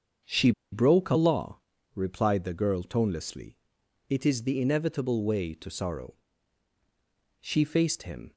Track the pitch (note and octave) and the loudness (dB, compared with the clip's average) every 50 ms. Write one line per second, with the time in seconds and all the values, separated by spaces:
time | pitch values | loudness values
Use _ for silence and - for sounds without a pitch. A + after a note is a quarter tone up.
0 | _ _ _ _ _ - - - - B2 G#2+ _ _ _ - G#2+ A2+ C#3 E3+ F#3+ | _ _ _ _ _ -6 -2 2 4 4 2 _ _ _ -2 2 4 6 6 4
1 | F#3 - F3 E3 D#3+ E3 D3+ G2 C2 - - _ _ _ _ _ _ _ _ G2 | 4 2 0 2 4 2 2 0 -4 -8 -14 _ _ _ _ _ _ _ _ -4
2 | F#2+ F#2 - - A2+ G#2+ G#2 G2 F2 F#2 E2+ E2 G#2 G2+ G2 F2+ F2+ - - A#2 | -4 -4 -2 0 2 2 2 2 0 -4 -4 -2 0 0 0 -2 -4 -2 0 0
3 | A2+ G#2 F2 D#2 - - - C2+ A1 G#1+ - _ _ _ _ _ _ _ _ _ | 0 0 0 -4 -6 -10 -12 -12 -14 -16 -20 _ _ _ _ _ _ _ _ _
4 | _ _ C3+ C3+ - D3 C3+ A#2 A2+ C3 C#3 C3 B2+ C3 D3 D3+ D#3 E3 - D3 | _ _ -4 0 2 0 0 2 -2 -2 -2 0 0 2 0 0 0 -2 -2 -2
5 | C3 B2+ B2 A2+ G#2 G#2+ G#2+ G2+ F#2 E2 D#2+ - - G2 - - G2 F2+ E2 C2+ | -2 0 0 0 2 0 0 0 -2 -4 -6 -10 -12 -12 -8 -6 -4 -4 -4 -6
6 | B1 - - _ _ _ _ _ _ _ _ _ _ _ _ _ _ _ _ _ | -8 -12 -16 _ _ _ _ _ _ _ _ _ _ _ _ _ _ _ _ _
7 | _ _ _ _ _ _ _ _ - - - D3+ D3+ D3 - E3 E3 D#3 - - | _ _ _ _ _ _ _ _ -12 -2 0 0 0 2 2 0 2 2 -2 -6
8 | - F2+ D2+ A#1+ A1+ - _ | -8 -10 -10 -10 -12 -14 _